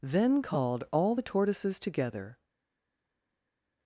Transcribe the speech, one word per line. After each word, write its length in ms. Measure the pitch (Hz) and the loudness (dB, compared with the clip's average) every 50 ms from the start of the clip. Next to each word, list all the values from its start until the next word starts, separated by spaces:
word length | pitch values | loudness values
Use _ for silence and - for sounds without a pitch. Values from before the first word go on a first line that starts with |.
Then 400 | 139 135 139 185 226 254 277 285 | -4 0 2 4 4 4 4 2
called 420 | 262 - - 147 127 123 123 120 - - | 2 0 0 0 2 2 0 -2 -4 0
all 240 | - 151 180 214 240 | 0 2 2 2 2
the 80 | 254 | 0
Tortoises 580 | 254 - - 196 202 202 202 - - 196 190 - | -4 -2 0 0 2 2 0 -2 -4 -4 -4 -4
together. 600 | - 202 156 - 131 120 - 104 95 104 120 _ _ _ _ _ _ _ _ _ _ _ _ _ _ _ _ _ _ _ _ _ _ _ _ _ _ _ _ _ _ | -6 -4 -2 -2 -2 -2 -4 -8 -10 -10 -14 _ _ _ _ _ _ _ _ _ _ _ _ _ _ _ _ _ _ _ _ _ _ _ _ _ _ _ _ _ _